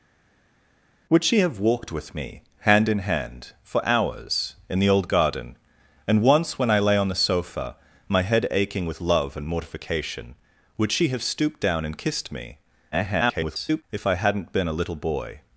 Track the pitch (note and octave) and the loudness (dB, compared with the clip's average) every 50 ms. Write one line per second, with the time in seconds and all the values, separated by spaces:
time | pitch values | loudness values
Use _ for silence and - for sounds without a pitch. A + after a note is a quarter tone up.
0 | _ _ _ _ _ _ _ _ _ _ _ _ _ _ _ _ _ _ _ _ | _ _ _ _ _ _ _ _ _ _ _ _ _ _ _ _ _ _ _ _
1 | _ _ D#3+ E3+ - - A3+ A3 F#3 E3+ B2 F#2+ G2+ A2+ A#2+ A#2+ - - E2 D2+ | _ _ 4 4 4 4 2 4 2 2 0 2 2 2 2 2 -4 -6 -6 -6
2 | - - - D#2 C#2 A1+ - - _ _ _ _ - A2 G#2 G#2+ A2 A2+ G#2+ G2+ | -6 -6 -8 -8 -8 -8 -12 -16 _ _ _ _ 4 6 6 6 6 4 0 0
3 | F#2 G2+ F2 D2 B1 A#1 A#1+ B1 - - - _ _ - - - - - A#2+ A#2 | 0 -2 -2 -2 -2 -6 -12 -16 -18 -18 -20 _ _ -2 -2 -2 0 2 0 2
4 | G2+ D2+ A#1 - - - - - - - - - - - F#2 F#2+ G2 G2+ G2 G2 | 0 -2 -4 -8 -8 -6 -6 -6 -6 -8 -12 -18 -8 -4 0 2 4 4 4 4
5 | F2+ - G2 F2+ D#2+ D2+ C2+ C2+ A#1+ B1 A#1+ _ _ _ _ _ _ _ _ _ | 2 2 2 2 2 2 0 -4 -10 -10 -16 _ _ _ _ _ _ _ _ _
6 | _ - A2 G#2 G#2+ B2+ C#3+ D#3+ E3 - - - B2+ A#2 A2 G#2 G2+ G#2 G#2 G2+ | _ 0 2 4 6 6 4 4 2 -2 -4 -2 0 2 2 2 4 4 4 2
7 | G2 F#2+ F2+ - - - F#2+ F2+ F2 - - D2+ C2 B1 - _ _ _ _ _ | 2 0 0 -2 0 0 0 -2 -2 -4 -8 -8 -8 -8 -10 _ _ _ _ _
8 | _ _ G2+ F#2 F#2 F#2+ A2+ A2+ A2+ - - G2 G2+ G2 - G2+ F2 E2 D#2+ - | _ _ 0 0 2 4 2 2 2 2 0 0 0 0 -2 -4 -4 -4 -4 -4
9 | E2+ E2+ E2+ D#2+ C#2+ C#2 - D2 D2 D#2 E2+ E2 E2 - - - - - E2+ D#2+ | 0 2 2 2 2 -2 -6 -8 -6 -4 -4 -4 -4 -6 -12 -14 -6 -4 -4 -2
10 | D#2 - - - A#1 A#1+ B1+ _ _ _ _ _ _ _ _ - G#2+ G#2 - - | -2 -6 -10 -10 -12 -14 -18 _ _ _ _ _ _ _ _ -2 -2 -2 2 0
11 | F3+ C#3 B2+ A#2+ - - - - D3+ D3+ D3+ _ - F#2+ E2+ D#2+ D#2 D#2 D#2 - | 0 0 0 -2 -4 -6 -2 0 0 -2 0 _ -2 0 0 0 -2 -4 -6 -4
12 | - D#3+ - - - - - B1 A#1 A#1 - _ _ _ _ _ _ _ - E2 | -4 -4 -4 -4 -10 -8 -10 -10 -10 -12 -16 _ _ _ _ _ _ _ -4 -4
13 | G#2+ F#2 G#2 E2+ G#2 B2 - F2 D#2+ D#2+ - - - - D#3 D#3+ _ _ - G#2 | -4 -2 0 0 0 0 0 -2 -4 -4 -6 -8 -4 -4 -4 -4 _ _ -10 -4
14 | - G2 F#2 F2 A2 G#2 G2+ G#2 E2+ - - G2 F2+ E2 D#2 E2 E2+ F2 E2+ D2+ | 0 0 0 2 2 0 0 0 -6 -2 -2 -2 0 0 -2 -2 -2 -4 -4 -4
15 | - E2 D2+ C2+ A#1 A1 G#1+ - _ _ _ | -4 -4 -4 -4 -6 -8 -14 -16 _ _ _